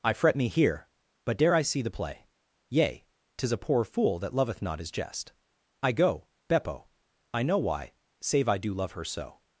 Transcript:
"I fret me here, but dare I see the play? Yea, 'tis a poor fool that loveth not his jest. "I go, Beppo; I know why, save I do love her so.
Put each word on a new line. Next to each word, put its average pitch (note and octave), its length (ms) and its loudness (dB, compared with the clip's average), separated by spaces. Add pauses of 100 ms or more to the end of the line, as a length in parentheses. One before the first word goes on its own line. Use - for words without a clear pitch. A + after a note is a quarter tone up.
"I A2+ 100 2
fret D#3+ 220 4
me C3 120 2
here, G2+ 400 2 (380)
but A2+ 120 -2
dare E3 160 4
I E3 80 4
see C#3+ 220 -2
the A2 80 -4
play? D#2 340 -8 (440)
Yea, A#2+ 360 0 (320)
'tis A#2+ 140 -2
a A2+ 60 0
poor B2 260 0
fool A2+ 360 0
that F2+ 140 -6
loveth B2 280 -2
not D#2+ 180 -4
his E2 100 -8
jest. - 440 -8 (500)
"I C3 80 2
go, B2 360 0 (200)
Beppo; D#2 400 -2 (460)
I A#2 100 -2
know F3+ 160 0
why, D#2 340 -4 (280)
save C#3 280 2
I G2+ 80 4
do G2 160 -4
love F#2+ 200 -4
her E2 120 -8
so. - 360 -10 (180)